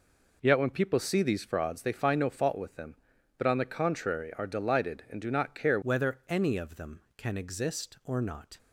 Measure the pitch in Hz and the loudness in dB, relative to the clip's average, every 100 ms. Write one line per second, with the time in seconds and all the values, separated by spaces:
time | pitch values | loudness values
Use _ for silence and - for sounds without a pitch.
0 | _ _ _ _ 131 139 135 - 190 135 | _ _ _ _ 4 4 4 0 2 2
1 | - 190 151 101 - 92 82 80 123 - | 2 2 2 0 0 -2 -2 -2 -6 0
2 | 139 147 139 - 139 98 90 - 78 - | 2 2 0 2 0 0 -8 -10 -14 -14
3 | _ _ _ _ 127 127 127 - 165 156 | _ _ _ _ 2 2 0 0 0 2
4 | 98 82 80 - 101 107 104 131 87 73 | 0 -2 -4 -6 -4 -2 2 2 2 -6
5 | - 107 113 139 - - 151 113 123 127 | -10 -8 -2 -2 -2 -2 2 2 2 0
6 | 135 127 - 175 185 98 80 82 78 78 | 0 -2 -4 0 2 0 -4 -10 -12 -14
7 | _ - 92 95 92 90 143 - - - | _ -8 -4 -4 -6 -4 -4 -4 -10 -14
8 | - 127 110 76 - - _ | -4 -2 -2 -4 -14 -20 _